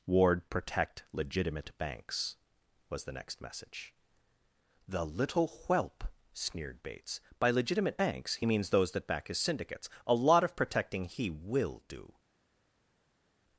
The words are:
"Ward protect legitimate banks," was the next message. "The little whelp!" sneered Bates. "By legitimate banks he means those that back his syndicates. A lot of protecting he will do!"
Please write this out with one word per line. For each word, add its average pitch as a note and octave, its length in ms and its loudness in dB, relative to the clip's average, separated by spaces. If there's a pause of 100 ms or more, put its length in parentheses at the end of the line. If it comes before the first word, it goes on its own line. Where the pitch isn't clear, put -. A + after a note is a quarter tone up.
"Ward F2+ 420 6
protect - 540 -2 (100)
legitimate D2+ 640 -2
banks," - 600 -6 (520)
was C#2+ 140 -6
the - 80 -8
next - 280 -10
message. - 540 -12 (920)
"The F2+ 180 -2
little A#2+ 400 0
whelp!" - 600 -2 (280)
sneered - 480 -8
Bates. - 400 -10 (160)
"By B2 140 4
legitimate B2+ 480 0
banks G2 400 -2
he A#2 100 -2
means G#2+ 240 4
those F#2+ 220 4
that - 160 -6
back D#2+ 220 -4
his - 100 -4
syndicates. - 500 -4 (180)
A B2 60 4
lot D3+ 320 6
of - 100 -4
protecting G2+ 520 -2
he G#2 240 -4
will E2 580 -2
do!" G1+ 260 -14 (1400)